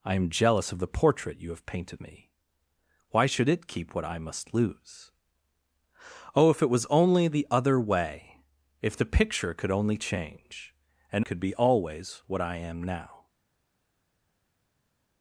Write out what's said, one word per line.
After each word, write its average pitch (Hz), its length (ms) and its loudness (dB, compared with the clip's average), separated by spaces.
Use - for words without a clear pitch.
I 95 120 -2
am 92 140 2
jealous 110 420 2
of 90 80 -8
the 90 80 -4
portrait - 520 0
you 82 100 -10
have 82 160 -12
painted 90 360 -10
me. - 300 -18
Why 117 160 4
should 123 220 0
it 170 180 0
keep - 280 -8
what 85 100 -4
I 82 140 -8
must - 360 -12
lose?... - 580 -4
Oh, 160 160 8
if - 120 0
it 139 80 2
was 120 160 2
only 175 420 4
the 147 220 -2
other 127 300 4
way! 87 640 -2
If 110 140 -2
the 113 100 0
picture 151 480 0
could - 160 -4
only 104 260 0
change, - 800 -10
and 107 120 0
could 98 200 -4
be 95 140 -2
always 92 760 0
what 95 140 -4
I 87 160 -4
am 85 260 -8
now!" 90 400 -8